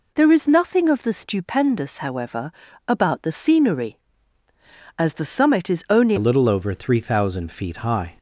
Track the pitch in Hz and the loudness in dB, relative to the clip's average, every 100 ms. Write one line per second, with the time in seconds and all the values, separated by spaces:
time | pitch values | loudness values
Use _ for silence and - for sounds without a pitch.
0 | _ - 311 320 - 320 349 370 330 277 | _ 2 4 4 4 2 2 0 2 0
1 | 233 - - 196 180 269 285 233 139 - | -2 -6 -6 -8 -4 0 0 -2 -4 -6
2 | 143 127 120 117 139 _ - - - 240 | -6 -6 -6 -8 -8 _ -20 -12 -4 0
3 | 180 - 160 - - 320 269 139 117 - | 2 0 -4 -2 2 2 2 0 -6 -10
4 | _ _ _ _ _ _ _ - - - | _ _ _ _ _ _ _ -20 -20 -2
5 | 165 - 156 - 285 226 175 170 - 214 | -2 -2 -8 0 2 2 -2 -6 0 2
6 | 240 202 110 131 120 101 101 92 - 117 | 2 2 2 2 2 0 -2 -6 -2 -2
7 | - 110 101 90 85 - 92 - 117 113 | 0 0 0 -4 -10 -8 -10 -6 -4 -4
8 | 82 - | -6 -12